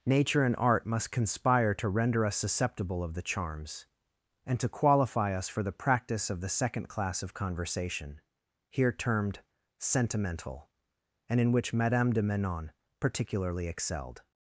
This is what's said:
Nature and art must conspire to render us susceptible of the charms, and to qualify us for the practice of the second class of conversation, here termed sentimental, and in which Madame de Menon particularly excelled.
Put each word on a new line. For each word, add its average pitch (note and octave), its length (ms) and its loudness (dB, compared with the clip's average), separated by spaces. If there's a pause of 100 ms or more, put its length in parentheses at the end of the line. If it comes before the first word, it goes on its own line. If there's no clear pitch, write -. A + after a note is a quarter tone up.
Nature C#3 380 4
and B2 120 4
art A#2+ 320 2
must A2+ 240 -2
conspire A#2+ 640 2
to - 120 -4
render A2+ 380 2
us G#2 100 0
susceptible G2 680 -2
of E2 100 -4
the F2 80 -6
charms, D#2 640 -6 (600)
and A#2+ 120 -2
to B2 80 -2
qualify B2 680 2
us F#2 120 -4
for - 140 -4
the F#2+ 100 -2
practice A#2+ 600 -2
of F2+ 100 -4
the F#2 80 -4
second - 400 -4
class F#2+ 320 -4
of F#2 140 -10
conversation, F2 840 -6 (500)
here B2+ 220 2
termed G#2+ 500 -2 (360)
sentimental, F#2+ 920 -2 (600)
and A#2+ 100 4
in A#2+ 120 4
which A#2+ 220 0
Madame A#2+ 400 2
de A2 100 2
Menon G2 480 0 (280)
particularly F#2 680 -2
excelled. C#2 560 -6 (220)